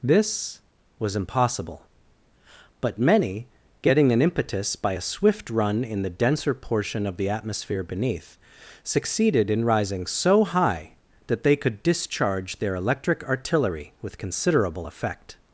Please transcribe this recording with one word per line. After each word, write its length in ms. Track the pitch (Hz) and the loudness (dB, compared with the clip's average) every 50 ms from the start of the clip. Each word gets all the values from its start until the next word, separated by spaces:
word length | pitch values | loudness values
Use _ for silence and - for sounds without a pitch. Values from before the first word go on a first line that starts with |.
| - | 4
This 580 | 123 156 208 214 - - - - - - - _ _ _ _ _ _ _ | 4 4 4 4 0 -4 -8 -8 -10 -14 -18 _ _ _ _ _ _ _
was 180 | _ 113 104 95 | _ -4 -2 -2
impossible, 720 | 104 95 - - 131 123 120 - - 85 80 78 - - _ _ _ _ _ _ _ _ _ _ _ _ - - - - _ _ _ | -2 -4 -2 2 2 2 2 0 -6 -8 -10 -12 -16 -18 _ _ _ _ _ _ _ _ _ _ _ _ -20 -20 -20 -20 _ _ _
but 160 | - 117 92 | -4 -4 0
many, 520 | 104 120 151 208 220 156 98 92 107 123 - _ _ _ _ _ _ - | 2 2 4 4 4 2 0 -4 -8 -10 -14 _ _ _ _ _ _ 2
getting 280 | 135 131 151 147 131 | 4 4 6 4 6
an 80 | 117 117 | 6 4
impetus 560 | 143 175 - - - - - 98 101 - - | 4 2 2 -2 -4 -2 -4 -4 -4 -4 -6
by 180 | - - 101 | -4 -4 -4
a 100 | 95 90 | -4 -4
swift 500 | - - - - 196 214 202 214 - - | -6 -8 -6 2 2 2 2 2 -8 -4
run 340 | 117 110 107 104 104 113 | 0 0 0 2 0 -2
in 200 | 127 110 110 98 | -2 -2 -4 -4
the 80 | 98 92 | -4 -4
denser 420 | 87 - 120 123 151 151 - 151 | -2 0 2 2 2 0 0 -2
portion 540 | 127 131 - - 120 107 104 - - 113 104 | -4 -4 -4 -2 -2 -2 -2 -2 -4 -4 -4
of 100 | 101 90 | -4 -4
the 140 | 92 98 98 | -2 -2 -2
atmosphere 520 | 104 110 104 110 101 - - - 104 98 | -2 -4 -6 -8 -8 -8 -6 -4 -4 -4
beneath, 540 | 90 85 92 92 117 131 98 85 - - - _ _ - - - - - - - | -4 -6 -4 -4 -2 -2 -4 -6 -10 -16 -20 _ _ -20 -20 -20 -20 -20 -20 -16
succeeded 680 | _ - - 147 - - - - 220 220 165 120 104 98 | _ -2 -2 -2 -2 -2 -2 2 2 4 4 4 2 2
in 160 | 107 110 117 | 0 0 2
rising 400 | 117 113 107 104 98 101 92 92 | 2 2 2 0 -2 -4 -6 -6
so 400 | - - - - 175 196 214 214 | -6 -6 -2 2 4 4 4 4
high 460 | 170 165 180 175 131 87 80 80 - _ _ _ _ _ _ _ - | 2 2 2 2 2 0 -2 -8 -16 _ _ _ _ _ _ _ -4
that 160 | 120 110 - | -4 2 4
they 120 | 143 147 | 2 2
could 260 | 143 - 127 110 101 | 4 2 -4 -4 0
discharge 760 | _ 165 170 - - - - - 135 101 95 95 92 92 - - | _ 0 0 0 -4 -8 -4 -2 0 0 0 -2 -4 -8 -6 -4
their 160 | 110 101 95 | -2 -2 -2
electric 520 | 90 90 110 139 135 - 180 160 - - | 0 0 -2 -2 -2 -2 -2 -2 -2 -2
artillery 680 | - 131 127 - - 170 156 127 98 85 76 73 - _ _ | -4 -4 -4 -2 0 0 2 2 0 -2 -4 -10 -14 _ _
with 160 | - 98 - - | -12 -12 -10 -8
considerable 680 | - 95 - - - 180 160 131 101 87 82 90 82 | -8 -8 -6 -2 0 2 4 4 2 2 -2 -6 -10
effect. 520 | 78 - - - 104 87 _ - - - _ _ _ | -10 -8 -6 -6 -6 -6 _ -16 -20 -20 _ _ _